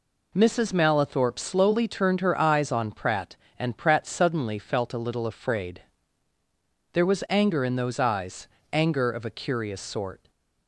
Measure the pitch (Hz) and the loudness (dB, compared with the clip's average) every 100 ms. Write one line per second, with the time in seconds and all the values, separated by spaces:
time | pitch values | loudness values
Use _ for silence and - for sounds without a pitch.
0 | _ _ _ 180 226 - 220 180 156 151 | _ _ _ 2 2 2 -2 2 4 4
1 | 143 139 123 - - 185 196 214 233 - | 2 2 0 -2 -4 2 4 2 -2 0
2 | 190 185 185 - 156 151 143 120 110 - | 0 2 0 2 2 2 0 -2 -2 -2
3 | 127 104 90 - _ _ 123 - 165 151 | -2 -2 -4 -18 _ _ -6 0 2 2
4 | - - 175 160 117 107 - 131 120 120 | 0 0 0 2 -2 -4 -2 -2 -2 -6
5 | 117 117 113 - - 110 90 87 _ _ | -6 -4 -6 -6 -4 -4 -4 -12 _ _
6 | _ _ _ _ _ _ _ _ _ 170 | _ _ _ _ _ _ _ _ _ 0
7 | 175 196 - 196 208 165 127 127 123 120 | 0 0 0 2 2 2 0 0 -2 0
8 | 123 101 92 - - _ _ 151 160 143 | 0 0 -6 -14 -20 _ _ 0 0 2
9 | 123 113 110 - - 120 107 98 - 113 | -2 -2 -8 -8 -4 -4 -4 -8 -8 -6
10 | 95 - _ _ _ _ | -6 -10 _ _ _ _